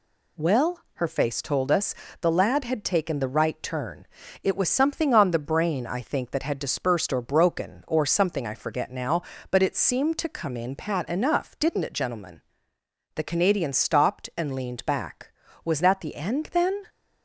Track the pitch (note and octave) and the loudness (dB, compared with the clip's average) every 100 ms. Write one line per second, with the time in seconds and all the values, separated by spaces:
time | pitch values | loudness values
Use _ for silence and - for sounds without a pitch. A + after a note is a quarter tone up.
0 | _ _ _ - D#3 A3 D#4+ F4 _ - | _ _ _ -4 2 4 2 -2 _ -4
1 | E3+ - A#2+ - - C#3 C3 E3 - - | -2 0 0 -2 -2 -2 2 2 0 -10
2 | - - E3+ E3 G#3 C#4 A#3+ A#3+ - F3+ | -16 -2 0 2 2 2 -2 -6 0 -2
3 | D#3 D3 C3 D3 D#3+ - - D#3+ A2+ D#2+ | 0 -2 0 2 0 -2 -6 -4 -4 -8
4 | - - - - G3 F#3+ F3+ - C#4 - | -18 -20 -20 -4 -2 0 -2 2 2 2
5 | D4+ A#3 G3 E3 D3 D#3+ E3+ D#3+ F3 B2 | 4 4 6 4 2 0 2 -2 -4 -6
6 | A2+ C#3 B2+ C#3 D3 C#3 C#3 - F3+ F3 | -4 -4 -2 -4 -4 -4 -4 -2 0 0
7 | - B2+ A#2 D3 F3 - F#2 F2 - D#3 | 0 -2 2 4 4 2 -12 -12 -2 0
8 | C#3+ - F#3 C#3+ A#2+ C3+ A#2 A#2 - B2+ | 2 0 0 0 -6 -6 -6 -4 -4 -4
9 | B2+ E3+ - - - F#3+ F#3+ - - B3 | -2 -2 -4 -20 0 2 2 0 -2 0
10 | D4+ D#4+ D#4+ - D3 B2 A#2+ C#3 - G3 | 0 -2 -6 -6 -6 -4 -6 -6 -2 -2
11 | D3 F3+ C4 D4 - _ D#4+ G3+ D#3 - | 0 0 2 0 -2 _ -2 0 -4 -2
12 | B2 A2+ F2+ E2+ _ _ _ _ _ _ | -4 -4 -10 -18 _ _ _ _ _ _
13 | _ - - E3+ F3+ G3+ D#3 C3 - D3+ | _ -8 -4 2 2 2 0 -2 2 4
14 | D#3+ - - - D3 C3 B2+ B2 - C#3 | 4 0 -12 -6 -4 -2 -4 -4 -2 -2
15 | E2 - - _ _ - - D3 F3 F#3+ | -4 -12 -20 _ _ -10 -4 2 2 2
16 | D#3 A#2 D#3+ C4+ D#4 F4 F4 G4+ F#4+ _ | -4 -6 -4 -4 0 0 0 -2 -8 _
17 | _ _ | _ _